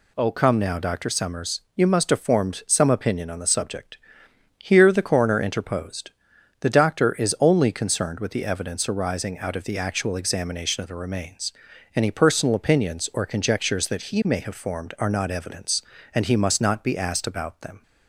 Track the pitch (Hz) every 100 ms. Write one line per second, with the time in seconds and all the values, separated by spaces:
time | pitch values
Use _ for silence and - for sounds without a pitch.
0 | _ - 113 - 135 113 98 87 87 85
1 | - - 90 87 87 - _ - 180 180
2 | - 139 - 113 95 - - - 143 123
3 | 120 90 85 85 87 - - - - -
4 | _ - - _ _ _ - 185 190 196
5 | - 139 117 107 98 110 - 92 82 -
6 | - _ _ _ _ _ 131 143 156 -
7 | 143 - 110 - 151 180 127 - 104 -
8 | 87 85 98 117 104 92 92 87 - 98
9 | 90 90 101 90 92 90 85 98 92 -
10 | - 92 90 95 90 87 85 - 92 87
11 | 90 95 85 - - _ - - _ -
12 | 110 - 160 - 131 107 - 151 92 82
13 | - - 101 107 95 110 - 95 - 98
14 | - 202 208 104 - - 101 82 85 -
15 | 107 101 92 90 - 87 - - _ -
16 | - 120 107 117 98 - 107 107 127 92
17 | 92 87 - 90 80 _ - 98 _ _